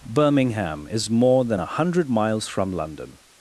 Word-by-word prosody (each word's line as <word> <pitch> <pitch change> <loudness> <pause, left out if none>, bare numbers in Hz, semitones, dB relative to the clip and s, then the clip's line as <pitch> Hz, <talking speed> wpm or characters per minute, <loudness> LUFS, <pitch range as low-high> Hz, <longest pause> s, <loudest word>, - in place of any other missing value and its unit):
Birmingham 115 - +1
is 110 +5 -3
more 125 +3 +4
than 110 -5 -2
a 80 - -4
hundred 175 0 -1
miles 110 -2 0
from 95 -2 -3
London. 75 -7 -9
110 Hz, 160 wpm, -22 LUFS, 95-130 Hz, -, more